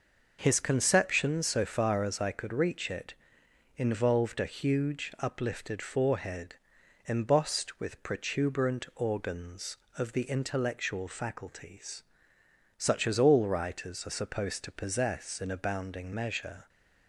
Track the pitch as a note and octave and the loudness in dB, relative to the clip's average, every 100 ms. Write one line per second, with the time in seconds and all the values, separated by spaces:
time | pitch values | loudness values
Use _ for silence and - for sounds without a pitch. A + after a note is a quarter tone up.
0 | _ _ _ - C#3 - - C3 - - | _ _ _ 0 2 2 2 2 6 4
1 | - - C#3 D#3+ D#3+ A#2 G#2+ - A2 G2+ | 4 2 2 0 0 0 0 2 4 4
2 | G2+ - G2+ - G#2+ A#2 F3 - - F2+ | 0 0 -2 -2 -4 0 0 0 -6 -6
3 | - - _ _ _ _ _ - B2 G#2+ | -8 -18 _ _ _ _ _ -2 0 4
4 | A#2+ A#2+ A#2 - F#2 - C#3 C#3 C#3+ D3 | 4 4 2 -2 -4 -2 0 2 0 -4
5 | - - B2+ - A#2+ F#2 - G#2 - - | -8 -4 -4 -2 -4 -4 -6 -8 -2 2
6 | C3+ A2+ G2+ F2+ E2+ - _ _ _ _ | 4 2 -2 -8 -10 -16 _ _ _ _
7 | - A#2 A2+ D3 D3+ - - - G2+ - | -2 -2 6 4 6 -4 -4 -6 -8 -8
8 | - G2+ - - C#3+ C3+ B2+ B2+ - - | -6 -4 -2 0 0 2 0 0 -6 -2
9 | A2+ G#2 G2 F2 F2 F#2+ - - _ - | 0 0 -2 -6 -10 -10 -10 -10 _ -6
10 | A#2 B2+ B2 C3+ C3 C3+ A#2+ A#2 - F#2+ | -2 -2 -2 -2 0 0 0 -2 -4 -4
11 | F#2 - A#2 - F#2+ - - G2 - - | -6 -6 -6 -6 -12 -14 -18 -14 -14 -14
12 | _ _ _ _ _ _ _ _ - A2 | _ _ _ _ _ _ _ _ 0 2
13 | A#2 G#2+ C#3 C#3 G2+ F2+ F2 - F#2 F2 | 2 6 8 8 6 0 -2 -6 -10 -10
14 | - - G2+ - G2 - - - G2 G#2 | -8 -6 -4 -2 -4 -4 -10 -8 -4 0
15 | B2 D#2+ - - F#2 F#2 G2+ G2 F#2+ F#2 | 0 -2 -8 -8 -6 -4 -2 -4 -6 -8
16 | F2+ G#2 A#2 - E2+ F2+ - _ _ _ | -6 -4 -4 -4 -8 -14 -20 _ _ _